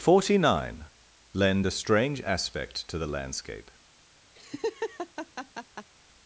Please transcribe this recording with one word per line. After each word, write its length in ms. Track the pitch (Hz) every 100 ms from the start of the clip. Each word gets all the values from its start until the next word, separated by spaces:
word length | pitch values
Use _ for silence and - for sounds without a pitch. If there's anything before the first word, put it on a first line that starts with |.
Forty 460 | - 190 190 202 151
nine 380 | 85 64 53 - _ _ _ _
lend 360 | 95 98 95
a 60 | 95
strange 500 | - - 107 135 139
aspect 680 | 110 92 - 78 64 - -
to 100 | 82
the 100 | 78
landscape. 640 | 73 67 67 - 52 - _ _ _ _ _ _ - - - 440 - 453 - 339 - 320 - 285 - 226 - 208 _ _ _